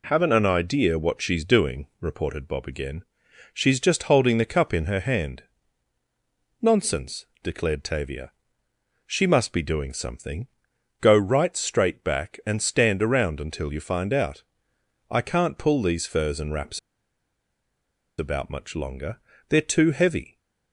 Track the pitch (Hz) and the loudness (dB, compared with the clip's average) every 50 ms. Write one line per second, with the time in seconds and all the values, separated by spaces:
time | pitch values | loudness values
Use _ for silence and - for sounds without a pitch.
0 | - - 147 160 175 160 117 110 104 98 90 87 87 87 139 143 120 87 80 80 | -2 0 2 2 4 4 4 4 4 4 2 2 0 0 0 2 2 2 2 2
1 | 78 82 - - - - 90 82 78 - 123 113 82 67 62 69 69 _ _ _ | 0 -2 -2 -2 -2 -2 -2 -2 2 4 4 4 4 2 -4 -8 -12 _ _ _
2 | - 80 - - 78 71 71 76 69 - 76 67 65 67 65 69 67 67 73 90 | -8 -8 -6 -4 -6 -6 -6 -8 -8 -6 -6 -6 -6 -8 -10 -8 -8 -8 -8 -10
3 | - _ _ _ _ _ _ - - - _ - - 139 135 131 - 185 165 - | -12 _ _ _ _ _ _ -20 -20 -18 _ 0 2 2 2 4 2 0 0 0
4 | - - 147 135 127 123 117 113 113 - - 180 160 - - 85 80 90 101 95 | 2 4 4 6 6 4 2 2 0 0 2 0 0 2 0 -2 -2 -2 -2 -2
5 | 87 131 131 104 78 69 65 - - _ _ _ _ _ _ _ _ _ _ _ | -2 -2 -2 -2 -2 -4 -8 -14 -18 _ _ _ _ _ _ _ _ _ _ _
6 | _ _ _ _ _ _ _ _ _ _ _ _ - 226 226 202 - - - 73 | _ _ _ _ _ _ _ _ _ _ _ _ 4 4 4 4 2 0 -4 -4
7 | 65 65 - - - _ _ _ - 87 78 - - 82 76 73 - - 80 76 | -4 -8 -14 -16 -16 _ _ _ -8 -8 -6 -2 -2 -2 -2 -2 -4 -6 -4 -4
8 | 71 67 67 64 64 - _ _ _ _ _ _ _ _ _ _ _ _ _ _ | -4 -6 -8 -10 -12 -16 _ _ _ _ _ _ _ _ _ _ _ _ _ _
9 | _ _ - - 190 180 170 127 - - - 87 78 76 80 76 69 67 65 - | _ _ -2 0 2 4 4 2 2 0 -4 -4 -2 -2 -4 -4 -4 -6 -8 -10
10 | - 62 60 - - 65 73 85 127 _ _ _ _ _ _ _ _ _ _ _ | -10 -10 -10 -10 -10 -8 -8 -8 -8 _ _ _ _ _ _ _ _ _ _ _
11 | - 110 107 107 101 95 127 139 170 180 - - - - - 117 98 90 - _ | 6 6 6 6 6 4 2 2 2 0 -4 -6 -8 -2 0 2 0 0 -2 _
12 | _ 85 71 67 87 - - - - 107 104 107 - - - 135 120 110 98 95 | _ -2 -2 -2 -4 -8 -14 -10 -6 -4 -4 -2 -4 -2 2 2 4 4 2 0
13 | 107 113 131 131 110 85 76 73 73 80 - - 76 73 73 78 - - 92 87 | 0 0 2 0 0 -2 -2 -6 -8 -8 -6 -6 -6 -6 -6 -8 -6 -4 -4 -4
14 | 90 101 131 139 110 71 69 - _ _ _ _ _ _ _ _ _ _ _ _ | -2 -2 -2 -2 -2 -4 -6 -12 _ _ _ _ _ _ _ _ _ _ _ _
15 | _ _ 117 120 - - - 170 175 156 - - - 156 151 135 104 87 85 82 | _ _ -4 -4 -2 -2 -2 0 0 -2 -4 -2 0 0 0 2 0 0 -2 -2
16 | - - - 80 78 76 71 69 76 76 76 76 71 - - - _ _ _ _ | -4 -4 -2 -2 -2 -2 -4 -4 -6 -6 -6 -6 -8 -8 -12 -16 _ _ _ _
17 | _ _ _ _ _ _ _ _ _ _ _ _ _ _ _ _ _ _ _ _ | _ _ _ _ _ _ _ _ _ _ _ _ _ _ _ _ _ _ _ _
18 | _ _ _ - 78 67 73 69 - - 71 69 - - - 80 69 67 67 65 | _ _ _ -10 -6 -6 -6 -6 -6 -8 -10 -12 -10 -8 -8 -6 -6 -6 -8 -8
19 | 69 80 - _ _ _ _ _ _ _ 151 156 156 - - - 160 165 139 - | -10 -10 -10 _ _ _ _ _ _ _ 0 0 2 2 2 2 2 2 4 2
20 | 180 180 156 82 65 - _ _ _ _ _ _ _ _ | 0 2 2 -4 -8 -8 _ _ _ _ _ _ _ _